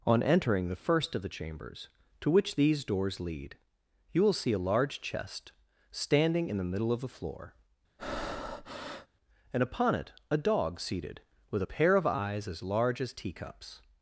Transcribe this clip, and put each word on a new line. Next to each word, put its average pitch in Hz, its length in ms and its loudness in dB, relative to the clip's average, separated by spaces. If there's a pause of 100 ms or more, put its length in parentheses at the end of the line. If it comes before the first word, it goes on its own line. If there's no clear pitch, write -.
On 117 200 4
entering 113 440 4
the 87 80 -2
first 165 380 0
of 104 80 -4
the 92 80 -6
chambers, 80 580 -10 (340)
to 147 100 2
which 202 240 4
these 147 300 4
doors 95 340 0
lead, 80 380 -6 (540)
you 170 120 4
will 208 100 6
see - 180 0
a 101 80 2
large 107 400 2
chest, - 520 -10 (400)
standing 165 580 2
in 104 80 -2
the 92 80 0
middle 101 260 0
of 120 120 0
the 131 60 -6
floor, - 460 -10 (2000)
and 123 120 0
upon 214 320 0
it - 180 -6 (180)
a 156 60 2
dog 147 420 0
seated, - 440 -6 (280)
with 101 120 0
a 92 140 -4
pair 180 220 4
of 170 100 2
eyes 101 420 -2
as 87 160 -8
large 113 360 0
as 127 140 -4
teacups. - 680 -10 (200)